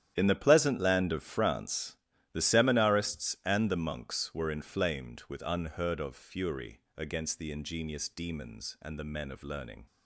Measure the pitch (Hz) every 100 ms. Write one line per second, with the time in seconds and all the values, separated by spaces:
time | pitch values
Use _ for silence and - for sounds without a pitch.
0 | _ - 98 98 131 156 143 123 92 92
1 | 90 78 - - 104 60 - - - -
2 | _ _ _ 82 - 113 127 120 107 104
3 | 101 - - - 92 101 110 87 80 64
4 | 55 - - 82 80 76 - 98 90 71
5 | 62 58 - 69 69 87 80 85 87 78
6 | 71 - - 87 92 69 57 55 _ -
7 | 78 80 80 - 80 76 73 85 78 76
8 | - - 85 78 58 53 - - 76 76
9 | 76 76 71 65 69 73 60 53 - _